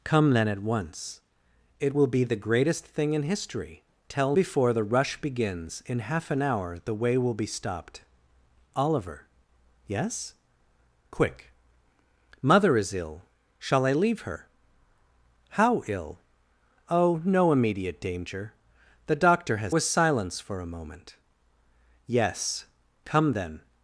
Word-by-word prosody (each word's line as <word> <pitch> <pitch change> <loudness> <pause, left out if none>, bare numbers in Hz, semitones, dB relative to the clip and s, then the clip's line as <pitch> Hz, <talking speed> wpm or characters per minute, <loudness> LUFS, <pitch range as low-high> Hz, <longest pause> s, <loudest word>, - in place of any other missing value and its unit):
"Come 155 -2 +5
then 115 -3 +4
at 100 -1 -4
once. 110 -7 -5 0.6
It 140 0 -1
will 145 -1 +5
be 130 -1 +1
the 120 -2 -2
greatest 115 +10 +1
thing 150 -1 -2
in 150 - 0
history. 205 +7 -5 0.3
Tell 140 +2 0
before 145 -10 +3
the 115 -1 0
rush 125 +6 +1
begins. 105 - -4
In 125 -1 -4
half 165 +8 -4
an 140 -2 0
hour 95 -11 -2
the 115 - -4
way 120 +3 +1
will 125 -1 +1
be 110 0 -4
stopped." 105 - -8 0.7
"Oliver." 135 - -2 0.6
"Yes? - - -4 0.8
Quick." 60 0 -2 0.9
"Mother 200 - +7
is 100 -1 -1
ill. 80 -4 -8 0.3
Shall 135 -1 +2
I 135 - +4
leave 210 +8 +1
her?" - - -10 1.0
"How - - +3
ill?" - - -7 0.7
"Oh, 170 -1 +3
no 185 -4 +5
immediate 105 -9 0
danger. 95 +3 -7 0.5
The 155 - +1
doctor 175 -7 +4
has 110 +10 -2
was 160 0 +2
silence 140 - +2
for 100 -3 -9
a 90 - -9
moment. 85 -2 -14 0.9
"Yes; - - 0 0.4
come 155 -2 +3
then. 85 -7 -7
125 Hz, 135 wpm, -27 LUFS, 100-155 Hz, 1.0 s, Mother